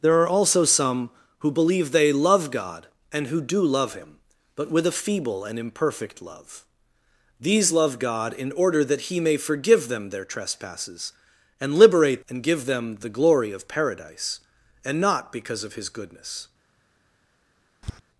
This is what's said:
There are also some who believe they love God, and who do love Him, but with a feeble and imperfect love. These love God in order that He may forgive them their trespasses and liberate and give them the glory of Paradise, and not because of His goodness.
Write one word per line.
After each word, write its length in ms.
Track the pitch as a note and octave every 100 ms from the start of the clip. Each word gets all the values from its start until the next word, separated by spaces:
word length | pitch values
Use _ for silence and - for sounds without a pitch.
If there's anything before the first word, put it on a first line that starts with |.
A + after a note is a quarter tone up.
There 180 | D#3 E3
are 80 | E3+
also 380 | F#3+ F#3+ F3+
some 460 | D#3 - C3+ B2 A#2+ _ _ _
who 120 | D3+
believe 400 | C#3+ E3 F#3 D3+
they 200 | D#3 D3+
love 380 | C#3 E3 G3 D3
God, 380 | B2 F#2 E2 - _ _
and 140 | D3+ C3
who 140 | E3
do 220 | B2+ G3+
love 300 | E3+ C3+ B2
Him, 240 | G2 D#2+ - _ _ _
but 160 | - D3
with 160 | D#3+ E3
a 40 |
feeble 520 | - - G3+ B2+ G2
and 160 | G#2 A#2
imperfect 640 | A#2 - D#3 - G#2+ -
love. 420 | F2 - - - _ _ _ _ _ _ _ _
These 320 | C#3+ G#3+ F#3+
love 280 | D#3+ D3+ B2
God 340 | B2+ A2+ A2+
in 180 | B2+ C3
order 320 | D3 F#3 D#3
that 180 | C3+ C#3+
He 180 | - F3
may 180 | E3 D3
forgive 500 | D3 D3 D#3+ A3 B2+
them 220 | A#2 G2+
their 160 | G2
trespasses 880 | F#2+ A#2+ F#2+ - G2 E2+ - F2 - _ _ _ _ _
and 160 | C#3
liberate 480 | D3+ A3 F3 D3 B2 -
and 140 | B2+
give 220 | B2 E3
them 320 | B2+ B2 A#2 G#2
the 120 | A2+
glory 440 | G#2+ D#3+ D3 A2
of 160 | F#2+ -
Paradise, 720 | D3+ D3 F#2 D#2+ D#2 - - _ _ _ _
and 160 | C3 D3+
not 320 | G3+ D3+ -
because 300 | A#2+ - A2
of 100 | G#2
His 140 | A2+ G2
goodness. 600 | A#2 F#2+ F2 - - - _ _ _ _ _ _ _ _ _ _ _ _ _ - - _